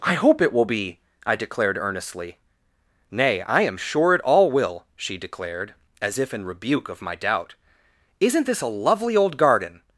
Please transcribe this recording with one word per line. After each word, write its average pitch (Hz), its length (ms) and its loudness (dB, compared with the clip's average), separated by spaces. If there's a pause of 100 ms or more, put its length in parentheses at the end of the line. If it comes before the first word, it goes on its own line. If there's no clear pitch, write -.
"I 180 120 0
hope 302 260 4
it 170 100 2
will 117 140 2
be," 104 380 -4 (260)
I 110 80 0
declared 107 420 -2
earnestly. 90 640 -8 (720)
"Nay, 110 300 0
I 117 220 0
am 98 140 -2
sure 165 380 0
it 175 60 0
all 165 280 4
will," 104 460 -2
she - 220 -10
declared, 90 580 -10 (260)
as 104 180 -4
if 135 140 -2
in 104 120 -8
rebuke 104 440 -4
of 92 140 -12
my 87 140 -6
doubt. 98 400 -2 (640)
"Isn't 247 260 2
this 247 140 -2
a 117 120 -4
lovely 208 440 0
old 196 200 2
garden?" 104 460 2 (160)